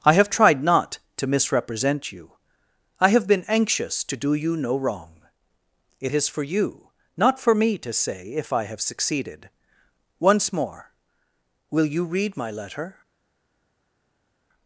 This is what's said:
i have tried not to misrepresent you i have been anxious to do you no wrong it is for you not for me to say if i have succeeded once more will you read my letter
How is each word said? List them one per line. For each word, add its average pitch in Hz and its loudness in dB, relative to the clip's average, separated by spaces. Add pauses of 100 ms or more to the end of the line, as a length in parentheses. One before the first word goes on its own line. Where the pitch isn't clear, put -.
i 151 6
have 202 4
tried 160 4
not 165 2 (200)
to 135 -4
misrepresent 135 -2
you 85 -16 (680)
i 190 6
have 208 2
been 190 4
anxious - 0
to 131 -6
do 143 0
you 156 -2
no 131 -2
wrong 95 -4 (840)
it 131 -4
is 143 0
for 151 -6
you 156 -4 (260)
not 247 4
for 226 2
me 214 2
to 120 -8
say 95 -6
if 135 -6
i 113 0
have 107 -10
succeeded - -6 (680)
once 196 2
more - -6 (760)
will 156 2
you 160 -2
read 190 -2
my 117 -4
letter 107 -10 (1700)